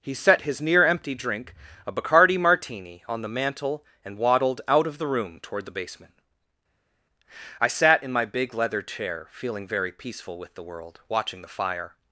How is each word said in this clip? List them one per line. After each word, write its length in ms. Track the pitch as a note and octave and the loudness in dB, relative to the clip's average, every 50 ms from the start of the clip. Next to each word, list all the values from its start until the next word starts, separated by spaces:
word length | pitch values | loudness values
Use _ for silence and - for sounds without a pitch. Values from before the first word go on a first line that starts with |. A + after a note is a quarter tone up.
He 140 | _ C#3 C3+ | _ -8 -8
set 260 | - - G3 F#3+ - | 2 6 6 6 6
his 200 | - D3+ C3 A#2+ | 4 -6 -4 -4
near 220 | D3+ D#3 E3+ F3+ E3+ | -2 4 4 6 6
empty 300 | D#3 F3 E3 - C#3 C3+ | 6 2 0 -4 -8 -8
drink 400 | B2 - B2+ G#2 G#2+ B2+ - - - - - - - - | -6 -4 -6 -6 -6 -8 -14 -18 -20 -20 -20 -20 -10 -10
a 60 | - | -6
Bacardi 480 | G2+ G2 - - D#3 E3 F3+ F3+ F#3 F3+ | -6 -6 0 6 8 8 8 8 6 2
martini 640 | F3 E3+ F3 F3 - - B2 G2+ F#2 F2 F2 F2 _ | 4 4 4 4 0 -12 -12 -12 -12 -14 -16 -18 _
on 140 | - A#2 A2+ | -8 -6 -6
the 60 | A2 | -6
mantel 580 | G#2+ A2+ B2+ C3+ C#3 C3+ - C#3+ C3+ D3 D3 _ _ _ _ _ | -6 -4 -2 -2 -4 -4 -4 -4 -4 -4 -6 _ _ _ _ _
and 140 | G2 G2+ | -14 -6
waddled 440 | G#2 A2+ A#2+ B2 B2+ C3+ C3 C3 B2 - | 0 2 4 4 4 4 2 0 -2 0
out 200 | - C#3 D3+ D#3 | 2 4 4 4
of 100 | D#3+ D3 | 2 -4
the 80 | C#3+ D#3+ | -4 -4
room 340 | C#3+ C3+ A#2+ G#2 F2+ E2 D#2 | -2 0 -2 -2 -4 -8 -16
toward 260 | - - G2+ G2+ G2 | -12 -8 -8 -8 -8
the 120 | G2 F2+ | -8 -8
basement. 360 | F#2+ F2+ - - _ F#2 - _ _ _ _ _ _ _ _ _ _ _ _ _ _ _ _ _ _ _ _ _ _ _ _ - - - - - - | -8 -10 -10 -12 _ -20 -20 _ _ _ _ _ _ _ _ _ _ _ _ _ _ _ _ _ _ _ _ _ _ _ _ -20 -20 -20 -20 -4 -2
I 80 | A#2 A#2+ | -2 -2
sat 340 | - - D#3+ D#3 D#3+ D#3+ - | 2 4 6 6 6 6 2
in 80 | C3 | -2
my 140 | B2+ A#2+ A#2 | -2 -2 -2
big 280 | G#2 - B2+ C3 A#2+ A2+ | -2 -4 -6 -6 -4 -2
leather 280 | A2+ A#2 A2 G#2+ G#2 | -2 -2 -2 -2 -4
chair, 460 | G2 - - - G#2+ F2+ E2+ D#2+ D#2 _ | -6 -6 -10 -8 -6 -6 -6 -8 -12 _
feeling 360 | - - - B2 A2 G2+ G2 | -14 -8 -8 -6 -6 -6 -8
very 260 | F#2 A2 G2+ F#2+ F2+ - | -4 -4 -4 -4 -4 -6
peaceful 440 | - - B2 G#2+ - - - F2 | -10 -12 -12 -12 -12 -12 -12 -12
with 180 | F2 F2+ - _ | -12 -12 -14 _
the 80 | - E2+ | -16 -14
world, 360 | E2+ E2+ E2 E2 E2+ _ - _ | -12 -12 -12 -14 -14 _ -20 _
watching 340 | _ A2 A2 G#2+ - - F#2 | _ -4 -2 -2 -4 -10 -12
the 60 | F2 | -16
fire. 480 | - - - G2 F#2 F2+ F2 E2+ E2+ _ _ _ _ | -14 -6 -4 -4 -4 -4 -6 -8 -12 _ _ _ _